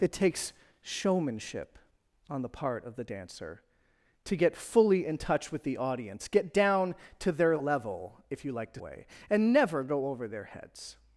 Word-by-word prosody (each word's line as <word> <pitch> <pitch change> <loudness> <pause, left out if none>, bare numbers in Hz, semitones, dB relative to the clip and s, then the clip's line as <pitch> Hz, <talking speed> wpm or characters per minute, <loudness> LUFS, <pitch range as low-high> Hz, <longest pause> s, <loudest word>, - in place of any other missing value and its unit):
It 185 - +4
takes 185 -4 +1 0.3
showmanship 165 - -2 0.5
on 140 -2 -5
the 120 - -6
part 125 -3 -5
of 120 -2 -14
the 120 - -7
dancer 95 -4 -12 0.6
to 200 - -1
get 175 -1 +4
fully 205 -6 +5
in 155 0 -3
touch 150 -2 -1
with 155 - -6
the 135 -2 -3
audience, 125 -5 -5
get 200 -5 +2
down 195 -3 +4 0.2
to 185 - +1
their 165 -1 +4
level, 140 -4 -4
if - - -9
you 140 - -5
like 115 -3 -7
to - - -13
way, - - -15 0.2
and 215 +3 +5
never 245 - +5
go 140 0 -1
over 125 -4 -5
their 105 -2 -9
heads. - - -15
145 Hz, 175 wpm, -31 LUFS, 125-185 Hz, 0.6 s, fully